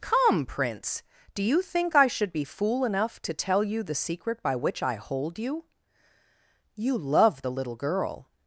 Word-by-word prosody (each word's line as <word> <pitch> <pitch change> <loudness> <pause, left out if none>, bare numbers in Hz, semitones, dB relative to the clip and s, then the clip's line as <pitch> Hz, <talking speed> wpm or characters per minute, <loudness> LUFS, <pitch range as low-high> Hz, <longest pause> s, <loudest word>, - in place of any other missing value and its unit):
"Come, - - +4
prince, - - -3 0.3
do 200 - -2
you 275 - +4
think 345 -2 -1
I 280 -2 +9
should 210 -6 -2
be 150 -3 -2
fool 220 - -1
enough 220 0 -1
to 165 - -3
tell 190 +6 +1
you 220 +2 -2
the 150 -7 -2
secret 225 +7 -4
by 135 - 0
which 125 - -2
I 125 -2 0
hold 135 +10 -5
you? 280 +9 -4 1.1
You 240 +4 -1
love 150 - +4
the 130 - -2
little 130 -2 -5
girl 140 0 -3
205 Hz, 175 wpm, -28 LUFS, -, 1.1 s, I